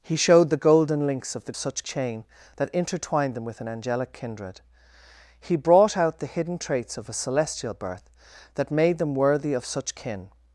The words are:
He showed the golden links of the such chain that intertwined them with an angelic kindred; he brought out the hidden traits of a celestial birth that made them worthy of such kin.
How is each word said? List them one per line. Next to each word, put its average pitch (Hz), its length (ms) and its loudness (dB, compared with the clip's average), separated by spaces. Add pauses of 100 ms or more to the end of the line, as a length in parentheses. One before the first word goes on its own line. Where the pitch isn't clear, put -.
He 160 120 -4
showed 170 340 6
the 143 160 -2
golden 156 400 6
links 135 300 -4
of 117 100 -10
the 120 120 -10
such - 300 -8
chain 120 400 -6 (320)
that 135 160 -4
intertwined 151 640 -2
them 113 100 -8
with 113 160 -10
an 113 80 -8
angelic 120 440 -4
kindred; 104 500 -12 (760)
he - 180 -2
brought 175 380 6
out 165 240 0
the 143 140 -8
hidden 175 240 -4
traits 131 400 -4
of 110 100 -10
a - 140 -8
celestial 131 540 -2
birth 95 340 -10 (460)
that 135 160 -4
made 160 260 2
them 151 160 -2
worthy 143 400 2
of 123 140 -4
such - 280 -8
kin. 98 360 -12 (240)